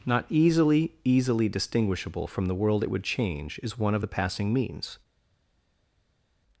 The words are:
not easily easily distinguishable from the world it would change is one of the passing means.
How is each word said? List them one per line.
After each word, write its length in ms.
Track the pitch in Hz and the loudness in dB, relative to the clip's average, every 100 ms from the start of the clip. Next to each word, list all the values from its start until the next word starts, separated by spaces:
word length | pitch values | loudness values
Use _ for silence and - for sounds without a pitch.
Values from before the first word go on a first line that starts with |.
not 200 | 131 120 - | 0 -2 2
easily 640 | 156 165 160 151 151 160 _ | 2 4 4 4 4 2 _
easily 440 | 127 127 127 113 110 | 2 2 4 2 0
distinguishable 760 | 98 - 120 107 90 - 87 | -2 -2 0 2 0 -4 -6
from 220 | 78 - 92 | -6 -2 -2
the 80 | |
world 280 | 92 107 107 | 0 0 0
it 60 | - | 0
would 140 | 110 | -2
change 560 | - - 104 76 76 - | -4 -2 -2 -4 -8 -8
is 160 | 110 117 | -10 -2
one 160 | 107 | 0
of 100 | 104 | 0
the 80 | 107 | -2
passing 440 | - 92 - 101 | -2 -4 -2 -2
means. 460 | 131 117 - - - _ _ _ _ _ _ _ _ _ _ _ _ _ _ _ _ | 0 -2 -8 -12 -14 _ _ _ _ _ _ _ _ _ _ _ _ _ _ _ _